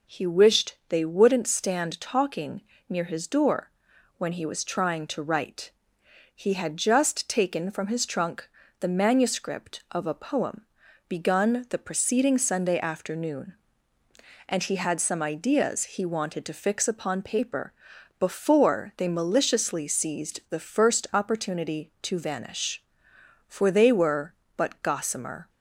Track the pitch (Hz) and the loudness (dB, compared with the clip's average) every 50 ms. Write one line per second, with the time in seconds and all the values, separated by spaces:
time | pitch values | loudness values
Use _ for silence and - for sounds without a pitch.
0 | _ _ - - 190 175 170 180 202 220 214 - - - - _ _ _ 170 165 | _ _ -8 -4 -4 0 6 8 8 8 8 4 0 -2 -10 _ _ _ 0 0
1 | 160 160 165 185 220 240 262 247 - - - - - 196 185 175 170 165 156 - | 0 0 6 6 8 8 8 4 0 -2 -4 -2 -2 -4 -4 -2 -4 -6 -6 -10
2 | - - - 262 277 277 - - 151 135 123 - _ _ _ _ _ _ 185 175 | -12 -2 0 0 0 0 -4 -8 -8 -8 -10 -12 _ _ _ _ _ _ -4 -4
3 | 170 175 170 165 170 - - 294 302 247 151 - - _ _ _ _ _ _ _ | -4 -4 -6 -8 -4 0 0 2 4 2 2 0 -4 _ _ _ _ _ _ _
4 | _ _ _ _ 185 170 175 180 160 151 165 - - - - 208 185 175 170 160 | _ _ _ _ -4 -4 -4 -4 -6 -6 -6 -6 -8 -4 -2 -2 0 0 -2 -4
5 | 151 156 - - 147 151 160 151 131 - _ - - - _ _ _ _ _ _ | -6 -8 -8 -8 -4 -2 -2 -2 -2 -4 _ -16 -16 -16 _ _ _ _ _ _
6 | _ _ - - - _ _ - - 202 196 180 180 156 151 170 - 214 226 269 | _ _ -20 -20 -20 _ _ -4 -2 -2 -2 0 -2 -6 -4 -2 2 4 4 4
7 | 302 - - - - - - 233 196 180 - 160 170 190 - - 196 202 233 247 | 4 2 -2 -4 -6 -2 0 0 0 0 -2 -6 -6 -4 -4 -6 -4 -4 -2 -4
8 | 247 - - 190 170 170 - - - _ _ - - _ _ _ - 180 180 185 | -4 -4 -2 -2 -2 -2 -4 -10 -16 _ _ -20 -20 _ _ _ -4 -2 0 2
9 | 196 220 247 262 254 240 - - - - 151 - _ - - - _ _ - 175 | 4 4 4 4 4 2 0 -6 -6 -8 -10 -10 _ -16 -18 -18 _ _ -8 -4
10 | 202 160 147 _ - - 294 262 180 117 - - _ _ _ _ _ - - _ | -4 -4 -6 _ -8 -4 -2 -2 -2 -2 -6 -12 _ _ _ _ _ -20 -20 _
11 | _ _ 196 165 170 196 185 190 202 226 240 247 247 _ - 165 _ - 165 - | _ _ -8 -2 0 2 2 4 4 2 0 0 -2 _ -8 -8 _ -6 -4 -2
12 | - - 247 247 262 277 262 247 - - 185 185 180 180 175 - - 165 160 - | -2 0 2 2 4 4 2 2 2 0 0 0 2 0 0 0 0 -4 -6 -6
13 | - - 156 165 165 160 147 131 - 190 - _ _ _ _ _ _ _ _ _ | -8 -8 -6 -6 -4 -6 -6 -8 -10 -14 -18 _ _ _ _ _ _ _ _ _
14 | _ _ _ - _ - - - - - 190 185 - - 190 180 185 180 175 165 | _ _ _ -20 _ -20 -20 -20 -8 -4 -2 -2 -2 -2 -4 -2 0 -2 0 0
15 | - - 180 165 156 151 151 156 - 247 294 277 208 - - - - - - - | 0 -2 -2 -2 -2 -4 -4 -4 0 2 2 2 2 0 -2 -4 -6 -6 -4 -4
16 | 190 175 170 160 151 151 - 160 143 - 151 - - 202 208 - - 240 220 - | -4 -2 -2 -4 -4 -4 -6 -8 -8 -8 -12 -2 -2 -2 0 2 0 -2 -2 -2
17 | - 190 185 190 196 - - 220 247 - - 135 - - _ _ - - - - | -4 -2 -2 -2 -4 -2 -2 -2 -2 -2 -4 -8 -8 -8 _ _ -20 -20 -20 -20
18 | - _ _ _ 185 180 - - - - 302 302 247 165 143 - - 208 _ - | -20 _ _ _ 0 0 0 -2 4 6 6 8 8 6 4 0 -4 -12 _ -4
19 | 180 180 170 165 170 170 196 277 277 - - 220 - - - 165 147 147 - - | -2 -2 0 0 -2 2 2 2 2 4 0 0 0 -2 -4 -6 -4 -2 -2 -2
20 | - 160 147 156 151 - - - _ _ 165 160 - - - - 214 233 233 - | -2 -2 -4 -6 -6 -8 -10 -14 _ _ -8 -8 -8 -4 2 4 4 4 4 0
21 | - - - 202 208 - 226 220 - - 185 175 165 165 156 156 156 _ _ _ | -4 0 -2 -2 0 0 -4 -4 -2 -4 -4 -4 -4 -4 -4 -6 -6 _ _ _
22 | - - 196 175 147 156 147 120 110 - - - - - - - _ _ _ _ | -6 -4 -4 -4 -2 -4 -6 -6 -10 -10 -8 -6 -6 -6 -6 -8 _ _ _ _
23 | _ _ _ - - - _ _ _ _ - - 202 196 175 208 220 254 247 190 | _ _ _ -20 -20 -20 _ _ _ _ -4 0 0 4 6 6 6 8 6 6
24 | 165 151 147 147 143 175 _ _ _ _ _ - 170 - - _ - 165 147 139 | 4 2 2 -2 -4 -8 _ _ _ _ _ -2 -2 -2 -2 _ -4 -2 -2 -2
25 | - - - 131 123 139 - 175 170 _ _ _ | -4 -6 -6 -6 -8 -10 -10 -12 -14 _ _ _